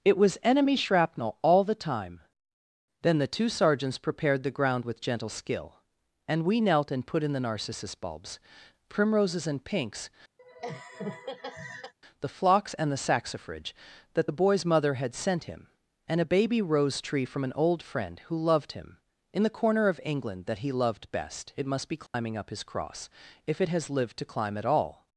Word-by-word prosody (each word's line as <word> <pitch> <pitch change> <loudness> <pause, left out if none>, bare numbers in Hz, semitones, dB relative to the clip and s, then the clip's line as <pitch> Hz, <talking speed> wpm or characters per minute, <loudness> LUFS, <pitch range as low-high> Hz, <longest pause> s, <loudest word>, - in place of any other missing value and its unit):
It 200 0 +7
was 200 -2 +5
enemy 275 +3 +5
shrapnel 165 - +2
all 185 +3 +8
the 220 +2 0
time. 100 - -6 0.8
Then 170 -2 +5
the 135 - +2
two 225 - 0
Sergeants 140 - +2
prepared 150 -3 0
the 140 - -2
ground 130 -2 +1
with 115 -1 -7
gentle 115 -3 -3
skill; - - -7 0.5
and 160 +2 +1
we 200 +7 +3
knelt 155 -9 +4
and 130 -3 -3
put 165 -3 -1
in 150 -1 0
the 135 - -2
narcissus 110 -4 -5
bulbs, - - -11 0.5
primroses 205 -5 +2
and 140 -5 -4
pinks, 205 - -4 2.1
the - - -4
phlox 190 +2 +3
and 155 -1 -1
the 140 - -1
saxifrage, 80 -9 -3 0.4
that 165 0 +1
the 165 - -2
boy's 190 +2 +3
mother 155 -4 +4
had 130 -2 -4
sent 180 +2 -1
him; - - -14 0.4
and 165 +1 +1
a - - +5
baby 215 +7 +3
rose 145 -7 +2
tree 140 -4 -2
from 140 +2 -5
an 130 -1 -4
old 165 +3 +2
friend 85 - -6
who 165 - -3
loved 160 -2 +2
him, - - -16 0.3
in 190 - 0
the 220 - +4
corner 220 -1 +2
of 190 -5 +2
England 120 - -5
that 110 -1 -4
he 140 +5 -3
loved 120 -5 -2
best; - - -7
it 140 - -3
must 135 -1 -3
be 165 - -4
climbing 115 -5 -6
up 100 - -9
his - - -6
cross, - - -8 0.4
if 155 - -2
it 190 - +2
has 165 -4 -2
lived 125 -5 -2
to 145 - -6
climb 105 -5 -4
at 105 - -7
all. - - +1
150 Hz, 185 wpm, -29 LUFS, 125-180 Hz, 2.1 s, all